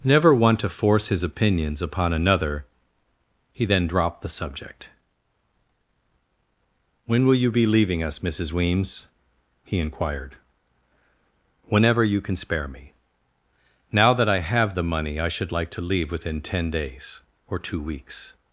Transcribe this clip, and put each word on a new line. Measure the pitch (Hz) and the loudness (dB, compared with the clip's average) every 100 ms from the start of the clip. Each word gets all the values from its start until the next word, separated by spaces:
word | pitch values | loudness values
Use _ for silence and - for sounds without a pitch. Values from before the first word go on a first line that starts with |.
Never | 131 151 165 | 4 6 6
one | 131 113 113 | 6 6 4
to | 95 | -2
force | - 104 107 - | 0 2 2 2
his | 95 | -2
opinions | 82 - 107 90 76 76 | -2 0 0 2 -2 -4
upon | 85 - 85 | -6 -2 0
another, | 82 87 92 78 73 - _ _ _ _ _ _ _ _ | 2 2 2 0 -6 -10 _ _ _ _ _ _ _ _
he | - | -6
then | 107 95 | 0 2
dropped | 87 90 85 - | 2 0 0 -4
the | - | -8
subject. | - 78 67 - - - _ _ _ _ _ _ _ _ _ _ _ _ _ _ _ _ _ _ _ _ _ | -6 -8 -10 -16 -18 -20 _ _ _ _ _ _ _ _ _ _ _ _ _ _ _ _ _ _ _ _ _
"When | - 117 131 | 0 2 4
will | |
you | 131 123 | 4 4
be | 117 110 | 2 4
leaving | 110 98 85 | 4 4 0
us, | 80 - | -2 -4
Missus | 90 - 80 | -4 -4 -4
Weems?" | 85 87 92 95 - - _ _ _ _ _ | 0 0 0 -2 -6 -14 _ _ _ _ _
he | _ 95 | _ -4
inquired. | 78 - 78 71 69 - _ _ _ _ _ _ _ _ _ _ _ _ | -4 -4 -6 -6 -10 -18 _ _ _ _ _ _ _ _ _ _ _ _
"Whenever | _ 104 113 117 | _ 2 4 4
you | 110 101 | 0 0
can | 92 92 | -4 -8
spare | - 82 71 | -4 -6 -6
me. | 67 69 _ _ _ _ _ _ _ _ _ _ | -14 -20 _ _ _ _ _ _ _ _ _ _
Now | 104 113 | 4 4
that | 123 107 | 4 2
I | 98 | 0
have | 82 117 110 | 0 -2 0
the | 92 | -2
money, | 85 80 76 76 | -2 -2 -4 -4
I | 85 | -6
should | - 87 | -4 -6
like | 85 82 | -4 -6
to | - | -8
leave | 87 95 78 | -4 -4 -4
within | 82 82 78 | -6 -6 -8
ten | - 90 82 | -6 -4 -4
days | 80 71 67 - - _ _ _ | -4 -6 -12 -16 -16 _ _ _
or | 90 | -10
two | - 87 | -8 -8
weeks." | 76 73 - - - _ _ | -8 -10 -12 -14 -14 _ _